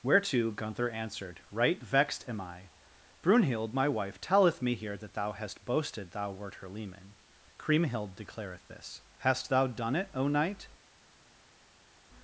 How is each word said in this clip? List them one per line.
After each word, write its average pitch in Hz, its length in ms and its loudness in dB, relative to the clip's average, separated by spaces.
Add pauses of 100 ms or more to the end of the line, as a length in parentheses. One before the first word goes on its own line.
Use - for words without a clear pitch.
Whereto 123 460 4
Gunther 110 400 -4
answered, 107 520 -8 (100)
"Right 123 280 2
vexed 131 480 0
am 110 140 -6
I. 90 280 -12 (500)
Brunhild, 131 540 4
my 135 120 2
wife, 107 320 -2
telleth 185 440 4
me 123 120 2
here 104 220 -6
that 101 160 -10
thou 104 200 -2
hast 101 340 -8
boasted 120 460 -2
thou 101 200 -4
wert 95 300 -10
her 92 80 -10
leman. 98 460 -10 (420)
Kriemhild 117 580 2
declareth 98 500 -10
this. - 360 -16 (160)
Hast - 320 0
thou 135 160 6
done 120 300 -2
it, 196 180 -2
O 135 120 0
knight?" 151 420 0 (1600)